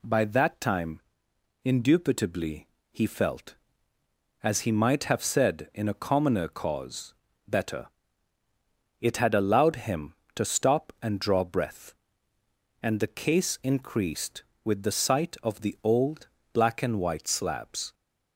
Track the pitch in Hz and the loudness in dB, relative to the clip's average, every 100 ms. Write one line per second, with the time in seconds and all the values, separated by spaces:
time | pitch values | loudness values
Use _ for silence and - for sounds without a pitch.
0 | 117 113 107 117 156 _ - 92 82 78 | 2 2 4 2 2 _ 0 2 0 -8
1 | _ _ _ _ _ _ 131 131 117 170 | _ _ _ _ _ _ 0 2 4 4
2 | 160 127 95 85 80 78 - _ _ - | 4 0 -2 -2 -6 -8 -14 _ _ -2
3 | 110 - 90 62 - - _ _ _ _ | -2 0 -2 -2 -16 -20 _ _ _ _
4 | _ _ _ _ 110 101 117 107 117 147 | _ _ _ _ -2 0 0 2 2 2
5 | - 127 - 143 117 80 76 - 107 101 | 0 -2 0 2 2 0 -12 -6 -4 -4
6 | - 143 147 107 82 - 87 71 64 - | -2 0 2 0 -2 -4 -4 -4 -8 -14
7 | - _ _ _ - 104 - - - _ | -16 _ _ _ -4 -2 -2 -10 -12 _
8 | _ _ _ _ _ _ _ _ _ _ | _ _ _ _ _ _ _ _ _ _
9 | 117 - 120 104 98 113 156 127 - 85 | -2 2 2 2 4 4 4 0 -6 -6
10 | 73 _ _ - 104 - 135 151 - _ | -6 _ _ -6 -4 0 2 0 -4 _
11 | 113 101 104 92 90 92 73 - - _ | -4 -2 2 2 2 -2 -2 -8 -20 _
12 | _ _ _ _ _ _ _ _ 117 107 | _ _ _ _ _ _ _ _ -4 -2
13 | 107 - - 165 - - 131 135 - 117 | -2 -2 0 0 0 -4 -2 -2 -2 -2
14 | 90 73 - - _ _ 110 101 101 - | -2 -4 -10 -12 _ _ -2 -2 -2 -2
15 | - 135 170 - 113 104 104 - 107 117 | 0 0 0 -4 -6 -2 -6 -2 2 2
16 | 135 156 - _ _ 113 113 - 127 107 | 2 -4 -18 _ _ 2 2 2 -4 0
17 | 87 78 - - 90 65 57 - - _ | -2 -2 -4 -4 -4 -6 -8 -12 -12 _
18 | _ _ _ | _ _ _